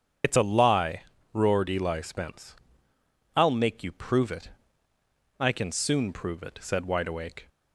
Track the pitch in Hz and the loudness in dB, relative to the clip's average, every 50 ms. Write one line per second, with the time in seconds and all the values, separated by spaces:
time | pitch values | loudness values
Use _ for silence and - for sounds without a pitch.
0 | _ _ _ _ - - - 127 110 101 104 117 123 120 107 95 85 80 80 - | _ _ _ _ -4 2 2 2 2 4 4 6 6 6 6 4 0 -2 -6 -8
1 | - - _ _ _ _ - 110 110 104 104 101 95 92 95 95 92 87 82 80 | -14 -20 _ _ _ _ 0 2 4 4 4 2 2 0 -2 -2 -2 -2 -2 -4
2 | 82 - - - 87 78 - - - - - - _ _ _ _ _ _ _ _ | -6 -8 -8 -8 -8 -8 -10 -16 -20 -20 -20 -20 _ _ _ _ _ _ _ _
3 | _ _ _ _ _ _ _ - 165 160 127 113 117 113 - - - 90 - _ | _ _ _ _ _ _ _ 2 4 4 4 2 0 0 -2 -4 -10 -10 -10 _
4 | - - 123 127 127 104 82 - - - - _ _ _ _ _ _ _ _ _ | -4 0 2 2 2 0 -6 -12 -12 -16 -20 _ _ _ _ _ _ _ _ _
5 | _ _ _ _ _ _ _ _ 139 127 127 - 104 87 - - - - 147 143 | _ _ _ _ _ _ _ _ -2 -2 0 -2 -6 -4 -4 -4 -2 0 0 0
6 | 123 101 87 - - 90 85 82 - - _ - - - 98 92 90 92 90 87 | 0 -2 -4 -6 -6 -6 -6 -6 -10 -14 _ -16 -6 -4 -2 -2 -2 0 -2 -2
7 | 85 82 82 82 82 85 - - - _ _ _ _ _ | -2 -2 -6 -8 -8 -10 -12 -16 -20 _ _ _ _ _